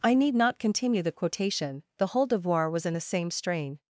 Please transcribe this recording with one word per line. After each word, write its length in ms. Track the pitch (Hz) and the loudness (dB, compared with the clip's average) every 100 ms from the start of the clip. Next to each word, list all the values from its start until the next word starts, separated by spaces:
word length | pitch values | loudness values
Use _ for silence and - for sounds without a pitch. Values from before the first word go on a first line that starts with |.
I 120 | 226 | 4
need 180 | 254 285 | 4 4
not 240 | 240 233 - | 4 2 2
continue 460 | 214 - 247 220 | -2 0 0 0
the 80 | 170 | 0
quotation; 720 | - 170 - 196 - 147 135 _ _ | -2 -4 -2 -4 -2 -6 -8 _ _
the 100 | 190 | 0
whole 180 | 254 | 2
devoir 460 | 262 220 175 165 160 | 0 0 2 0 0
was 160 | 165 170 | -2 -2
in 80 | |
the 80 | 165 | -4
same 300 | - 185 170 | -2 -2 -2
strain. 500 | - - 175 143 143 _ | -4 -4 -4 -4 -10 _